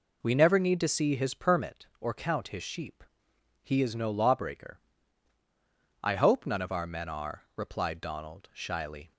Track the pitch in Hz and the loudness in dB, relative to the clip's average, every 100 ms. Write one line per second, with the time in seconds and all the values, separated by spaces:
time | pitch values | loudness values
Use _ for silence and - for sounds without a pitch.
0 | _ _ 117 131 165 196 185 175 165 - | _ _ 0 6 8 6 4 2 0 0
1 | 147 135 139 - - 175 90 - - _ | 0 0 -2 0 2 2 0 -10 -20 _
2 | - - 165 147 - 95 - - 135 _ | -6 -4 -2 -4 -4 -8 -8 -8 -10 _
3 | - _ _ _ _ _ - 135 127 110 | -20 _ _ _ _ _ -2 2 2 0
4 | 110 104 113 131 78 71 - - _ _ | -2 2 4 2 -2 -8 -16 -18 _ _
5 | _ _ _ _ _ _ _ _ _ _ | _ _ _ _ _ _ _ _ _ _
6 | 101 95 147 262 - 101 90 92 85 82 | -4 4 4 4 -2 -4 -2 -4 -4 -6
7 | 82 76 76 - _ - 101 - 85 85 | -6 -6 -8 -10 _ -10 -8 -4 -4 -4
8 | 82 78 78 82 - - - 85 76 76 | -8 -8 -10 -14 -20 -14 -6 -6 -6 -10
9 | 82 | -14